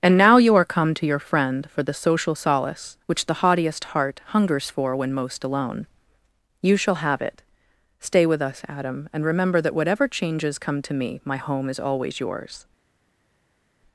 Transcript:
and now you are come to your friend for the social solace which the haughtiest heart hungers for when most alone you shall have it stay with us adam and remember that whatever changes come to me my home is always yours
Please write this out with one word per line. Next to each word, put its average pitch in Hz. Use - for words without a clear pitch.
and 185
now 214
you 233
are 180
come 160
to -
your 147
friend 135
for -
the 143
social 165
solace 143
which -
the -
haughtiest 175
heart 139
hungers 180
for 131
when 135
most 127
alone 131
you 196
shall 185
have 147
it -
stay 175
with 151
us 135
adam 139
and 156
remember 175
that 170
whatever 165
changes 156
come 143
to -
me 131
my 135
home 135
is 131
always 135
yours -